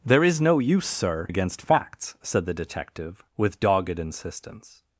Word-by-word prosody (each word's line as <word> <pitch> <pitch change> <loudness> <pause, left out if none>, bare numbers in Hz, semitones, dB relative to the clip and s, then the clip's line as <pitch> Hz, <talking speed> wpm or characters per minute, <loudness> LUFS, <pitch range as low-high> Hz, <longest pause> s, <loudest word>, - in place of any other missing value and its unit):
"There 135 +3 +6
is 175 -3 +4
no 165 +1 +5
use, 165 +8 +2
sir, 80 0 -2
against 90 +1 -3
facts," - - 0
said - - -1
the 90 - -3
detective, 85 +1 -10
with 105 -2 -1
dogged 95 -4 +1
insistence. 80 -2 -11
95 Hz, 155 wpm, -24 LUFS, 85-145 Hz, -, There